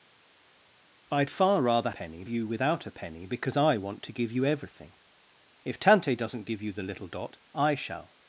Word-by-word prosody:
"I'd 140 -1 +2
far 190 -6 +4
rather 120 -1 +3
penny 85 -3 -11
you 115 -1 -2
without 115 0 0
a - - -9
penny 85 +2 -12
because 125 +7 -4
I 150 0 +5
want 100 0 -7
to - - -9
give 120 -2 -3
you 130 +2 +1
everything. 145 0 -3 0.7
If - - -5
Tante 180 - +6
doesn't 115 -1 -5
give 110 0 -5
you 105 -1 -4
the 105 - -7
little 95 0 -8
dot, - - -9 0.2
I 150 +1 +3
shall." 150 +2 -8
120 Hz, 180 wpm, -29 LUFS, 105-140 Hz, 0.7 s, Tante